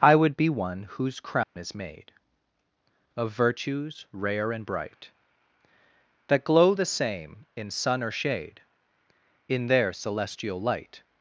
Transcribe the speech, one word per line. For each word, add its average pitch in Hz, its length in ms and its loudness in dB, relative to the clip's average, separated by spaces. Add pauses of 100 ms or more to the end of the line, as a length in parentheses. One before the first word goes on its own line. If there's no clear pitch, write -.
"I 151 120 10
would 156 200 4
be 156 140 2
one 95 360 -4 (120)
whose 131 220 -4
crown - 400 -4
is - 160 -12
made 92 360 -12 (1040)
Of 113 180 -4
virtues, 139 800 -2
rare 101 400 -2
and 113 140 -8
bright; - 460 -8 (1120)
That 139 180 2
glow 170 300 6
the 190 140 0
same 101 640 -6 (100)
in 107 120 -8
sun 127 360 -2
or 110 80 -4
shade, 107 480 -6 (880)
In 127 200 -2
their 117 260 4
celestial 101 640 -4
light. 107 420 -4 (180)